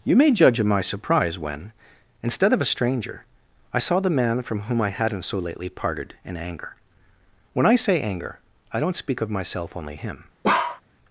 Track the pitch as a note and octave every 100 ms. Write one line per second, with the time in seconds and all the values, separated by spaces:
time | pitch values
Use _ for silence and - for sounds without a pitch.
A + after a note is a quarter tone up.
0 | A#2+ G3+ D4+ A3 D3 A#2 G#2 G2+ F#2+ G2
1 | - E3 F2 F2 D2+ D2 G2+ _ - _
2 | _ _ A#2+ - G3 A#3 C3+ - B2 C3
3 | - - - _ _ _ _ B2 - F3+
4 | F#3+ C#3+ A#2 A#2+ B2+ G#2+ G#2 A#2 G#2 G2
5 | A2+ G2+ - G2+ F2 - F2+ - F#2 D2+
6 | C#2+ - - E2+ F2 E2+ - - _ _
7 | _ _ _ _ _ - D#3 A#3+ - F3
8 | G#2+ F2+ - - _ _ _ A2+ E3 -
9 | - B2+ A2 G2+ F#2 F#2 E2+ F2 D2+ D2+
10 | G#2+ C#2+ - _ - - - - _ _
11 | _